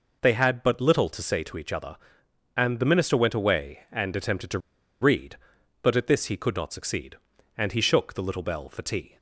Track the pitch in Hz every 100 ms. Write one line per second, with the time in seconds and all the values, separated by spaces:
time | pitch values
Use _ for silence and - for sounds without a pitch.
0 | _ _ 131 113 131 120 127 120 131 165
1 | 92 - - 87 78 87 76 82 69 -
2 | - _ _ _ _ - 123 120 127 175
3 | 160 131 117 113 101 85 71 - _ 117
4 | 98 95 - 95 - 95 - _ _ _
5 | 135 92 - - _ _ _ _ 127 120
6 | - 143 - 101 127 90 80 - - 95
7 | - - _ _ _ - 104 110 110 143
8 | - - 92 92 87 80 67 - - 101
9 | 67 _